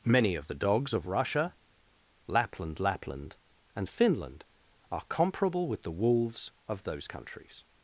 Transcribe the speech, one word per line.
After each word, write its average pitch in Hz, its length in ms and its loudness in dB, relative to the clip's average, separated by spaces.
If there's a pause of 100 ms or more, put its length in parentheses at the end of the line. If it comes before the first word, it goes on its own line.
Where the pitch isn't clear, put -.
Many 117 280 6
of 76 140 -6
the - 80 -4
dogs 107 400 2
of 82 100 -2
Russia, 127 480 -2 (720)
Lapland 85 540 0
Lapland, 78 560 -4 (400)
and 98 120 -4
Finland 92 600 2 (480)
are 85 160 -4
comparable 180 580 0
with 120 160 -4
the 87 80 -4
wolves 117 600 0 (160)
of 101 140 -6
those 73 240 -6
countries. - 600 -14 (200)